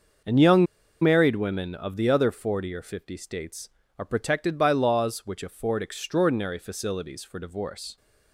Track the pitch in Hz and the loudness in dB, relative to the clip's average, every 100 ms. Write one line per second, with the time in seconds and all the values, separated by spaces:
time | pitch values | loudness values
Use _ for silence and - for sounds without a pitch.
0 | _ _ - 123 160 185 180 _ _ _ | _ _ 0 6 8 8 4 _ _ _
1 | 160 165 156 107 101 95 90 87 98 95 | 4 6 4 2 -2 -4 -6 -8 -8 -2
2 | 113 139 127 - 110 98 92 90 - 98 | 2 4 2 0 -4 -4 -4 -10 -10 -12
3 | - 90 - 92 82 - - _ _ - | -10 -14 -10 -10 -10 -14 -18 _ _ -14
4 | 98 113 - 151 175 151 147 143 123 117 | -4 -4 -2 -2 -2 0 2 4 2 2
5 | 113 - - 95 90 - 113 113 95 - | 0 -4 -10 -10 -12 -6 -4 -4 -6 -10
6 | - 160 180 120 95 87 - 92 104 95 | -4 2 2 2 -4 -6 -10 -8 -4 -6
7 | 78 65 - 92 87 95 101 - - - | -8 -14 -14 -12 -10 -8 -8 -10 -16 -18
8 | _ _ _ | _ _ _